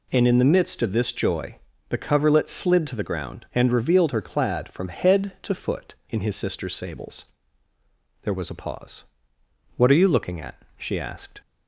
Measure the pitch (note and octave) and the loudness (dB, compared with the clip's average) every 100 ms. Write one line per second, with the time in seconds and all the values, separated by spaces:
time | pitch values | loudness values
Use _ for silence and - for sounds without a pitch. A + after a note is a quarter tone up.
0 | _ C3 B2 B2 C3 E3+ - - G#2+ G#2+ | _ 2 4 6 6 4 2 -2 0 0
1 | B2 - G#2+ E2 - - _ _ _ A#2+ | -2 0 0 0 -6 -14 _ _ _ -8
2 | - D3 D3+ D3 - - F3+ F3+ D#3 A2 | 0 2 4 4 2 -4 2 2 0 -6
3 | F#2 E2 C2 - - B2 B2 A#2+ B2 F#3 | -4 -4 -6 -10 -4 0 2 2 2 2
4 | E3 A2+ - - A#2+ F2 D2+ - F#2 - | 2 -2 -4 -2 -2 -2 -6 -8 -8 0
5 | F3+ G3 G3 - - F#3 - D2 - - | 2 2 0 -10 -6 -4 -4 -6 -8 -20
6 | _ A2 G#2 - G2 - F#2 - F2+ C#2 | _ -2 -2 -2 -6 -4 -6 -6 -8 -8
7 | - - - _ _ _ _ _ _ _ | -12 -14 -18 _ _ _ _ _ _ _
8 | _ _ - F#2 F2 - - - - - | _ _ -6 -4 -6 -8 -8 -10 -14 -20
9 | - _ _ _ _ _ _ - B2 D3 | -20 _ _ _ _ _ _ 0 4 6
10 | F#3+ C3 - F2 C#2 - - _ - F#2 | 6 2 0 -8 -10 -14 -20 _ -4 -4
11 | B1+ G1+ - - _ _ | -4 -10 -16 -20 _ _